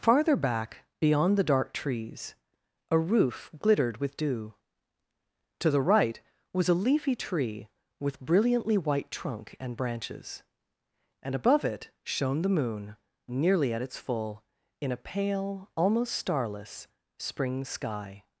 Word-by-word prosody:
Farther 285 +6 +6
back 115 - -2
beyond 155 +6 +4
the 195 - +5
dark 135 -5 +2
trees 115 -6 -5 0.6
a 165 - +5
roof 160 - +2
glittered 135 - +3
with 140 +1 -4
dew, 115 -8 -3 1.0
to 165 - +4
the 145 -2 +3
right 165 - +4 0.3
was 185 -1 +1
a 175 - +7
leafy 265 - +2
tree 115 - -3 0.3
with 140 -1 -3
brilliantly 220 - +3
white 145 -5 -1
trunk 110 -4 -7
and 125 -2 -7
branches, 120 -3 -5 0.8
and 135 0 -4
above 260 - +5
it - - -3
shone 135 +2 0
the 195 - +1
moon, 110 - -1 0.3
nearly 140 +2 +2
at 115 +1 -2
its 130 - -7
full, 110 -4 -4 0.4
in 140 -3 -1
a 125 - -2
pale, 195 - -3
almost 220 +8 +2
starless, 105 -6 -3 0.3
spring 130 0 -3
sky. 105 -6 -6
140 Hz, 135 wpm, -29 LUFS, 120-195 Hz, 1.0 s, a